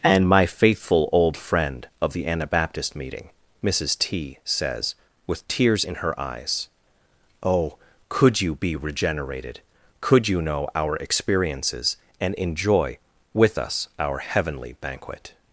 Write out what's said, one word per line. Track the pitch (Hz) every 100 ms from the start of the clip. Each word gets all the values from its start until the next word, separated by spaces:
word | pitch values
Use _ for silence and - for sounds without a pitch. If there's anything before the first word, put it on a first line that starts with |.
And | - 95 92
my | 95 87
faithful | - 110 104 - 85 78
old | 87 82 78
friend | - 87 73 64 - _
of | 80
the | 82
Anabaptist | 73 85 73 85 80 73 -
meeting, | 76 65 - - _ _ _
Missus | 98 - 73
T, | - - 95 69 65
says, | - - 71 58 - - _ _ -
with | 85 -
tears | - 120 107
in | 82 87
her | 82 -
eyes: | 69 60 - - - _ _ _ _ _ _ _
'Oh! | 92 90 78 - _ _ _
could | - 131 110
you | 90
be | 73 90 78
regenerated; | 76 73 85 76 67 65 64 - _ _ _ _
could | - 127 110
you | 90
know | 80 73 73
our | - 76
experiences | 78 - - - 95 87 67 - 60 - - _ _
and | 92 -
enjoy | 90 76 98 98 67 65 _ _ _
with | 110 110 -
us | 60 - - -
our | 76 67
heavenly | - 104 80 69 62
banquet. | - - 65 - - - _ _